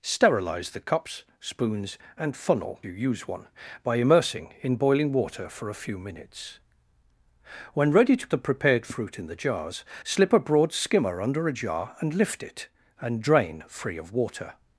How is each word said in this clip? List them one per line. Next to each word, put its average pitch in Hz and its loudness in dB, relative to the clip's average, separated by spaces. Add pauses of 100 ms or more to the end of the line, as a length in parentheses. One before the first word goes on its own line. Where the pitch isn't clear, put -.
Sterilize 90 2
the - -10
cups, - -4 (160)
spoons, 107 -6 (200)
and 151 -4
funnel, - -2
you 90 -10
use 110 -4
one, 90 -10 (360)
by 120 0
immersing 131 4
in 127 0
boiling 139 2
water 95 -2
for - -10
a 104 -8
few 104 -10
minutes. - -14 (1120)
When 147 4
ready 247 6
to - -10
the 156 0
prepared 131 2
fruit - -8
in 87 -10
the 82 -10
jars 87 -6 (200)
slip - 2
a 233 6
broad 151 4
skimmer 98 0
under 151 -2
a 143 -2
jar 92 -6
and 156 -2
lift - -2
it - -14 (320)
and 117 -4
drain 98 2
free - -8
of 82 -10
water. 113 -4 (240)